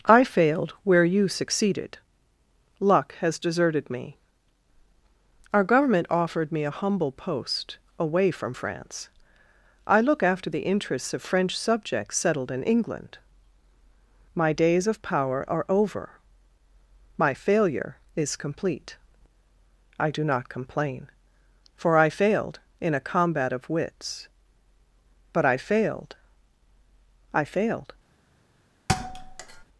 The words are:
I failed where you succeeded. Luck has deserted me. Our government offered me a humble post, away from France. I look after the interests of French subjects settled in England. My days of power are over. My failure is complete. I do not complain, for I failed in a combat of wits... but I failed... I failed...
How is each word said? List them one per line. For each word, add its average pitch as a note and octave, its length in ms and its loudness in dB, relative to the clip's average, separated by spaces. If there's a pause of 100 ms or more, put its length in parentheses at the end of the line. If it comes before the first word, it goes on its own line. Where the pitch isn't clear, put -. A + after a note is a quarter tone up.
I A#3+ 180 8
failed D#3+ 500 0 (100)
where F3 220 6
you F#3+ 220 2
succeeded. - 720 -2 (800)
Luck F#3+ 400 4
has E3 180 0
deserted E3 540 0
me. B2 260 -10 (1400)
Our G#3 100 4
government A#3 460 2
offered E3 420 -2
me D#3 120 -2
a D3 140 -4
humble G3 340 -2
post, - 640 -6 (220)
away F3 320 0
from B2 240 -8
France. - 560 -10 (760)
I G#3+ 140 4
look C#4 240 2
after F3+ 260 0
the D#3 120 -4
interests F3+ 520 -2
of C3+ 80 -6
French F#3 360 0
subjects - 600 -2
settled D3+ 320 -2
in C3 140 -6
England. A3 540 -2 (1200)
My D#3+ 160 2
days E3+ 340 2
of G#3+ 160 -2
power C3+ 460 -2
are D#3+ 200 -4
over. F#3+ 420 0 (1040)
My D3 180 2
failure G3 640 0 (160)
is D3+ 220 -4
complete. - 600 -6 (1000)
I D3+ 140 0
do D3+ 100 -4
not C3+ 260 -2
complain, C3 600 -6 (680)
for E3 220 2
I D#3 120 8
failed G3+ 520 0 (200)
in D#3+ 140 0
a C3+ 60 0
combat D#3+ 520 0
of B2+ 160 -8
wits... - 600 -6 (1040)
but D#3+ 120 0
I B2+ 120 4
failed... G3+ 580 -2 (1200)
I D3+ 100 2
failed... F3+ 500 -4 (1900)